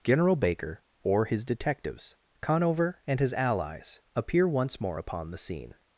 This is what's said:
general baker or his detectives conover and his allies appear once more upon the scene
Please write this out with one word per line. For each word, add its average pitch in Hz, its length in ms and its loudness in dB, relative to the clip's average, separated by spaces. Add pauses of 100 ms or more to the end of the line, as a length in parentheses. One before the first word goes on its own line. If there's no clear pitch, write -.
general 170 320 4
baker 90 460 -2 (220)
or 101 220 4
his 113 200 -2
detectives - 680 -4 (260)
conover 170 640 0
and 135 140 0
his 131 140 2
allies 92 680 -2 (140)
appear 170 320 2
once 135 340 0
more 90 180 -2
upon 82 340 -8
the 85 80 -8
scene 64 360 -8 (220)